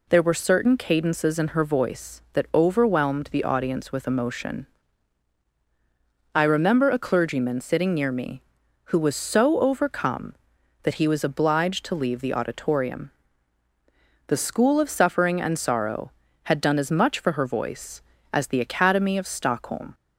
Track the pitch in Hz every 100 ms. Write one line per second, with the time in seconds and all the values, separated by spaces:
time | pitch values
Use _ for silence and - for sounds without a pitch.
0 | _ 175 165 165 - 185 240 254 - 160
1 | 165 165 160 160 156 160 151 143 117 -
2 | - - _ - - 151 170 190 240 170
3 | 143 143 147 147 - 131 131 131 - 135
4 | 127 127 120 - - - 143 _ _ _
5 | _ _ _ _ _ _ _ _ _ _
6 | _ _ _ 156 151 151 170 247 277 254
7 | - 180 165 135 123 123 - 165 185 165
8 | 139 123 - 135 _ _ _ _ - 175
9 | 151 - - 214 262 320 262 262 285 -
10 | 131 - - - _ _ _ _ - -
11 | 156 156 147 139 156 156 180 185 - 175
12 | 127 120 131 120 120 - - 147 127 -
13 | 147 _ _ _ _ _ _ _ _ _
14 | _ _ - 143 - - 254 294 302 -
15 | 180 - 175 180 160 165 - 117 107 110
16 | - _ _ _ - 156 147 147 139 165
17 | 254 - 180 151 131 113 - - - -
18 | _ _ _ 147 139 127 117 - 185 196
19 | 196 196 190 - 131 120 - - - -
20 | _